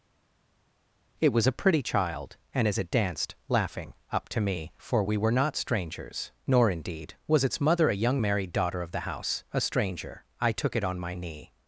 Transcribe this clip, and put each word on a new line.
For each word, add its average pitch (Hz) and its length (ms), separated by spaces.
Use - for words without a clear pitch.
It 151 140
was 110 140
a - 160
pretty 160 200
child, 82 540
and 117 140
as 101 80
it 98 140
danced, 101 460
laughing, 92 460
up - 180
to 113 100
me, 90 360
for - 260
we 104 140
were 107 160
not 135 240
strangers - 760
(nor, 123 240
indeed, 80 440
was 156 160
its - 160
mother, 156 300
a 104 80
young 120 260
married 101 320
daughter 90 300
of 85 80
the 85 160
house, - 460
a 139 80
stranger), 92 640
I 120 100
took - 240
it 110 80
on 92 160
my 90 160
knee. 85 380